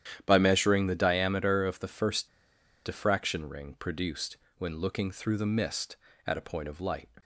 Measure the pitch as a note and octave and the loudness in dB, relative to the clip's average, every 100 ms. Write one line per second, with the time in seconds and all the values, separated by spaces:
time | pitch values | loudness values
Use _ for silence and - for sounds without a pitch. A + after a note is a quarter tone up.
0 | - - - G2 F#2+ F#2+ G#2 G2 G2 F2 | -18 -12 4 6 8 6 4 4 2 2
1 | F#2 F2+ F#2+ F#2+ G2 G2 F#2+ - F#2 - | 2 4 2 0 2 2 0 -4 -12 -2
2 | G#2+ - - _ _ _ _ _ - - | -2 -2 -8 _ _ _ _ _ -12 -2
3 | G#2 G2 - E2 D2+ C#2+ C#2+ C#2 F#2 D#2+ | 0 2 0 -4 -6 -10 -12 -8 -6 -4
4 | F2+ D2 - - _ _ F2+ D#2+ F#2 - | -4 -4 -10 -12 _ _ -8 -4 -4 -2
5 | F#2+ - A2+ G#2+ G#2+ A2+ D#2+ - - - | -6 -4 -4 -2 0 0 -2 -4 -10 -14
6 | _ _ - - - E2 D2+ D2+ F#2 D2+ | _ _ -6 -6 -4 -6 -6 -6 -6 -6
7 | - - | -10 -20